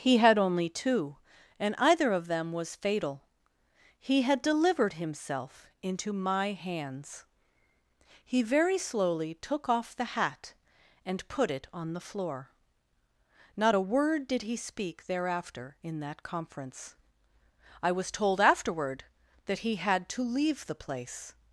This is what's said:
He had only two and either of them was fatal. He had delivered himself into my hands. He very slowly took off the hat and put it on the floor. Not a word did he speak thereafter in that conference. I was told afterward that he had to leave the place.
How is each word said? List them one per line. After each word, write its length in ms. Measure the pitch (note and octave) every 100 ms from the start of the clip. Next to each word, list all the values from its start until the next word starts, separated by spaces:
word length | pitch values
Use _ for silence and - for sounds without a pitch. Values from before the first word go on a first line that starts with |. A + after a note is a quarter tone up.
He 160 | C4 A#3+
had 220 | A3+ G#3
only 280 | F#3+ F3 E3+
two 500 | - C4 B3 D3 C#3+ _ - - _
and 160 | G#3 -
either 340 | C#4 E4+ C#4
of 140 | F#3
them 260 | E3+ E3 E3
was 240 | E3+ E3
fatal. 460 | - G3+ G#3 D3+ C#3 _ _ _ _ _ _ - _
He 240 | - C4+
had 180 | B3 C#4
delivered 520 | D4+ D4+ F4 F4 G#3
himself 760 | D#3 E3 D3 - C3+ C3 - - _
into 280 | F#3+ F#3 G#3+
my 420 | G3+ F#3+ F#3+ G3
hands. 720 | F#3+ F3+ E3+ C#3 C3 C#3+ - - _ _ _ _ _ _ _ _ -
He 160 | _ B3+
very 380 | A3 C#4+ F4 F#4+
slowly 560 | - A3+ F3+ E3 D#3+
took 340 | E3 - D4 C#4
off 260 | A#3 A3+
the 220 | - A#3 A#3
hat 380 | E3 - - _ _ _ _ _
and 220 | - F#3 -
put 240 | - G#3+
it 160 | C#3 -
on 220 | F3+ E3
the 80 | E3+
floor. 480 | - G3+ F3 C3 C3+ _ _ _ _ _ _ _ _ _ -
Not 200 | - A3
a 80 | G3
word 480 | F#3+ B3+ D4 D#4+ C4
did 140 | B3+
he 120 | G#3+
speak 520 | A#3 - - F#3 - -
thereafter 720 | F3+ F3+ F3 - - B2+ _
in 160 | E3 D#3
that 240 | D3 D3+
conference. 720 | - E3+ E3 - C3 - - _ _ _ _ _ _ _ _ -
I 80 | F3
was 220 | F3+ F3+
told 260 | - G#3 F#3+
afterward 640 | G#3+ E4+ - E3 C#3 C3+ - _ _ _ -
that 200 | G3 A3+
he 160 | G#3
had 260 | G3 F#3 F3+
to 120 | -
leave 440 | B3 B3+ D#4 C#4 -
the 120 | D3+
place. 560 | - C3 B2 - - _ _